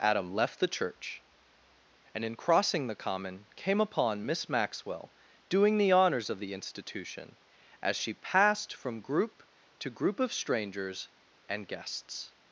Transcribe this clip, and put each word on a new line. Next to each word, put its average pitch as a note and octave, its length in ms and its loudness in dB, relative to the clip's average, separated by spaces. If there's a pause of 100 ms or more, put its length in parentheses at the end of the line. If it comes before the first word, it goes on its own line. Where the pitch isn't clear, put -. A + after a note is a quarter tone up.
Adam G2+ 320 2
left A2 260 0
the F#3 80 2
church, - 560 -6 (880)
and A2+ 120 -4
in A2+ 100 -4
crossing E3 520 2
the A2 80 -4
common F#2+ 500 -4 (100)
came G3 240 0
upon A#2 480 0
Miss D3+ 240 -4
Maxwell G#2 640 -2 (360)
doing G#3 280 6
the G3+ 140 6
honors F3 380 4
of G2 100 -2
the G2 140 -4
institution, - 840 -10 (460)
as G2+ 140 0
she - 180 -4
passed G#3 600 2
from A2+ 300 -6
group F3+ 420 -2 (360)
to C#3 100 -4
group E3 300 -2
of B3+ 120 0
strangers G2 800 -4 (380)
and G#2 200 -6
guests. - 680 -10 (180)